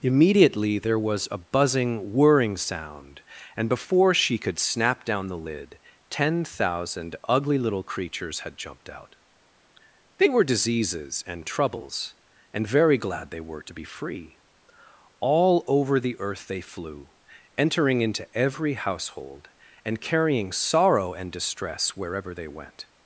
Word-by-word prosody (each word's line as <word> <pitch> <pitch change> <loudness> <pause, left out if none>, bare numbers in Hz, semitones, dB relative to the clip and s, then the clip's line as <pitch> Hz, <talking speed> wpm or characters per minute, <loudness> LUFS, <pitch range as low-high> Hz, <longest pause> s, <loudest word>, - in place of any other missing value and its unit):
Immediately 130 - +5
there 110 +1 0
was 105 -2 -2
a 100 - -6
buzzing, 120 +2 0
whirring 135 -5 +5
sound, 75 -5 -7 0.3
and 110 0 -2
before 185 +8 +3
she 120 -9 +3
could 85 - -5
snap 120 +7 +1
down 100 -4 -3
the 90 -2 -8
lid 80 -2 -12 0.3
ten 160 +4 0
thousand 85 - -4
ugly 140 +3 +2
little 110 -6 -2
creatures - - -6
had - - -12
jumped - - -13
out. - - -17 1.0
They 390 - +7
were 250 - +4
diseases 115 - -1
and 85 -2 -10
troubles, - - -3 0.4
and 110 +1 -3
very 145 +5 +5
glad 100 -6 -7
they 80 - -10
were 80 -2 -12
to - - -15
be - - -13
free. - - -11 0.8
All 175 +3 +4
over 140 -1 +2
the 125 -1 -4
earth 100 -1 -7
they 95 -1 -6
flew, 80 -6 -14 0.4
entering 140 -3 +2
into 110 -2 -2
every 140 +5 0
household, 70 - -7 0.4
and 110 0 -4
carrying 150 - 0
sorrow 90 0 +3
and 90 -1 -10
distress - - -3
wherever 95 -2 -7
they 85 -2 -11
went. 75 -1 -15
110 Hz, 140 wpm, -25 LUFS, 90-140 Hz, 1.0 s, They